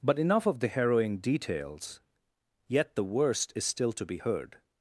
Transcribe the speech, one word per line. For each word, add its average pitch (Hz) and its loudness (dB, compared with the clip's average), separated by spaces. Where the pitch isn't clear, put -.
But 143 4
enough 196 2
of 147 0
the 120 0
harrowing 113 2
details! 80 -4
Yet 139 0
the 104 0
worst 113 0
is 113 -4
still 120 0
to 104 -8
be 87 -6
heard. 85 -6